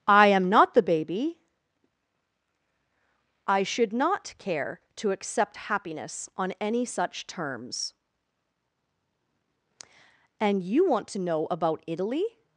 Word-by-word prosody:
'I 205 0 +10
am 190 -2 +5
not 320 - +7
the 240 - +7
baby. 180 - -1 2.1
I 195 0 +3
should 230 +3 0
not 315 +11 0
care - - -5 0.2
to 210 -3 -1
accept 205 +3 -2
happiness 180 -8 -6
on 190 0 -3
any 230 +4 -1
such 235 - -4
terms.' - - -6 2.5
'And 200 -3 +1
you 295 - +3
want 245 -9 +1
to 210 - -6
know 160 -3 -2
about 165 -3 -1
Italy? 260 - -3
205 Hz, 110 wpm, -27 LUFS, 185-245 Hz, 2.5 s, I